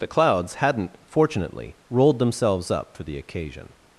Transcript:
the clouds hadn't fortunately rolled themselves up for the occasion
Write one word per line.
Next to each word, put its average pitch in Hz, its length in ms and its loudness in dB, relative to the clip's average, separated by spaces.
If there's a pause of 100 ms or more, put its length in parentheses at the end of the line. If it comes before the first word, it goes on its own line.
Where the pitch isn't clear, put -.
the 92 60 -6
clouds 107 480 2
hadn't 123 420 0 (100)
fortunately 90 680 -2 (140)
rolled 127 300 4
themselves 110 500 0
up - 260 -4
for - 80 -14
the 76 140 -8
occasion 71 560 -12 (240)